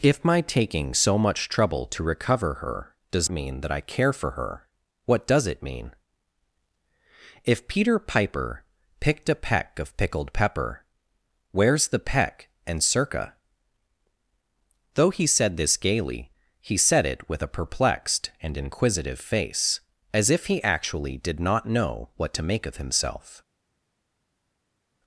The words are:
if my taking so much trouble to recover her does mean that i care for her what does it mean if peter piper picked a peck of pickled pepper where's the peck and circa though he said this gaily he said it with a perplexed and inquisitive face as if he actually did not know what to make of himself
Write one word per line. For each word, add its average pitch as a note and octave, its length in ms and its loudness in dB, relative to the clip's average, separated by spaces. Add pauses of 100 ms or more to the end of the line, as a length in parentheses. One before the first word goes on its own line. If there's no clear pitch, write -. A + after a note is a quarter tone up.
if C#3+ 240 4
my E3+ 160 4
taking D#2+ 540 -2
so G2+ 240 4
much G#2+ 280 0
trouble E2 380 0
to - 260 -4
recover E2 440 0
her A#1 400 -10 (160)
does F2 180 0
mean C2+ 320 -6
that D2 100 -4
i C#2+ 80 -2
care C3 320 0
for C#2+ 200 -4
her G#1 360 -8 (380)
what A#2+ 200 2
does C3 220 4
it C#2 200 -6
mean B1 240 -8 (1500)
if - 220 0
peter G#3+ 300 2
piper C#2 680 -2 (340)
picked D3+ 300 0
a - 120 0
peck - 380 -2
of - 160 -8
pickled D#2 400 -2
pepper B1+ 520 0 (680)
where's A#2+ 380 4
the - 160 -2
peck - 440 -2 (160)
and E2 160 -2
circa - 520 0 (1600)
though E3+ 160 4
he D#3+ 160 0
said G2+ 280 2
this D#2 280 0
gaily D#2 480 -2 (280)
he - 180 -2
said C#3 280 4
it C2 240 -6
with D#2+ 140 -4
a - 120 -8
perplexed - 760 -2 (100)
and D#2+ 160 -4
inquisitive C#2 640 -2
face - 600 -2 (300)
as G#2+ 200 2
if E3+ 160 0
he B2 260 0
actually C#2+ 440 -4
did D#2 220 -4
not G#2+ 340 0
know C#2+ 420 -2
what - 180 -4
to D#2+ 140 -4
make G#2 180 -2
of - 120 -8
himself - 580 -4 (1700)